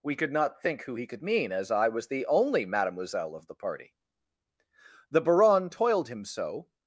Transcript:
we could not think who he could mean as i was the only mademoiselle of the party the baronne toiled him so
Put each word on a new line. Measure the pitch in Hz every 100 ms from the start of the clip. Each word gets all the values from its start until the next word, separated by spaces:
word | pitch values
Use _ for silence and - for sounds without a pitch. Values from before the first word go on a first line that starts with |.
we | 143
could | 139 156
not | 151 147 -
think | 175 139
who | -
he | 117 120
could | 107
mean | 180 226 113
as | 92 98
i | 104 113
was | 113 -
the | 135 131
only | 156 269 208 95
mademoiselle | 104 95 90 92 95 80
of | 80 80
the |
party | - 98 76 - _ _ _ _ _ _ _ _ _ - - _
the | 156
baronne | 160 175 220 196 180
toiled | - 233 208 123
him | 113
so | 101 - 80 110 175 _